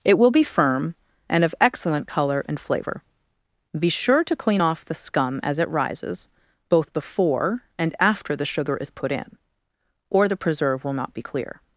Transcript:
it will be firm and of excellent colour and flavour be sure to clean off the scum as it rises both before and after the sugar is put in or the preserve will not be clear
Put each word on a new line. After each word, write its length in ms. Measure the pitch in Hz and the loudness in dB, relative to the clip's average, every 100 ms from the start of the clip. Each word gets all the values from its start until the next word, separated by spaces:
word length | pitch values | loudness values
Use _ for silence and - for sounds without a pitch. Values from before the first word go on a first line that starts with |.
it 140 | - 202 | 4 6
will 140 | 240 | 6
be 120 | 294 | 4
firm 520 | 302 - 143 131 156 - _ _ _ | 2 2 2 2 -4 -10 _ _ _
and 140 | 165 | 2
of 100 | 165 - | 2 2
excellent 460 | 247 - 175 151 - | 2 2 -2 -2 -2
colour 360 | - 143 139 - | -2 -2 -2 -4
and 120 | 151 | -8
flavour 440 | - 139 - - _ _ _ _ _ _ _ 156 | -4 -4 -4 -10 _ _ _ _ _ _ _ -2
be 120 | 170 | -2
sure 340 | - - 277 | 0 2 2
to 120 | 339 320 | 2 -2
clean 260 | - 202 | 0 2
off 240 | 165 165 | 2 0
the 100 | - | -6
scum 460 | - - 156 131 135 | -10 -4 -2 0 -2
as 160 | - 143 | -2 -2
it 100 | 170 | 0
rises 600 | 156 131 - - 180 - _ _ _ _ | 0 -2 -4 -8 -10 -12 _ _ _ _
both 240 | 165 151 | 2 2
before 720 | 156 - - 175 127 156 247 _ - | -6 -6 0 2 2 0 -2 _ -4
and 160 | 165 - | -4 2
after 380 | 190 214 - 143 | 2 2 -4 -4
the 80 | |
sugar 320 | 143 - 147 139 | -2 -2 -2 -4
is 140 | - | -6
put 200 | - 135 | -6 -4
in 260 | 139 - - _ _ _ _ _ _ _ | -4 -8 -18 _ _ _ _ _ _ _
or 180 | 190 202 | 2 2
the 80 | 196 | 2
preserve 480 | 170 151 139 131 | -2 0 0 0
will 100 | 139 | -4
not 200 | 135 - | -4 -6
be 80 | - | -8
clear 440 | - 139 - - _ | -6 -6 -6 -12 _